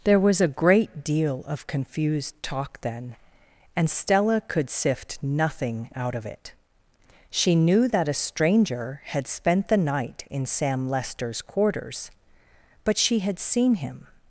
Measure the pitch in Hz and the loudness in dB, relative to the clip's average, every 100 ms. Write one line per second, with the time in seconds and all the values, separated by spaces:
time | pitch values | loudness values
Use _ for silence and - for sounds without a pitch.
0 | 208 202 196 185 175 139 170 202 220 151 | 6 4 4 4 0 2 4 6 4 -6
1 | 156 151 156 131 143 147 - 139 131 - | -2 0 0 -2 -6 -8 -4 -4 -4 -2
2 | 151 151 - _ - 139 139 - 120 117 | -2 -2 -4 _ -8 -6 -6 -8 -8 -6
3 | 123 113 _ _ _ _ _ - 165 - | -12 -14 _ _ _ _ _ -2 -2 -2
4 | - 196 208 220 - 165 131 - 151 127 | 2 4 4 0 0 -2 -2 -2 -2 -2
5 | - - 139 147 160 - 123 113 117 131 | -6 -8 -4 0 -2 -2 -6 -6 -8 -6
6 | 123 120 107 - - - _ _ _ _ | -6 -6 -8 -12 -20 -20 _ _ _ _
7 | _ _ _ - 185 165 160 202 247 196 | _ _ _ -2 4 4 6 4 4 2
8 | 147 143 - - 160 220 214 123 120 139 | 0 -2 -6 0 4 4 2 0 -6 -10
9 | - 147 127 - 170 180 196 214 151 139 | -6 -6 -6 -2 0 2 2 2 2 0
10 | 120 - - 139 131 - 143 131 131 131 | -4 -10 -10 -6 -6 -2 -2 -2 -2 -2
11 | 123 - 120 117 - - 208 - - - | -4 -8 -8 -8 -6 0 0 0 -10 -14
12 | - _ _ _ _ _ _ _ - 208 | -16 _ _ _ _ _ _ _ -2 0
13 | - 226 190 190 - 240 254 208 135 131 | 2 2 0 -4 -4 2 2 2 -2 -10
14 | - _ _ | -20 _ _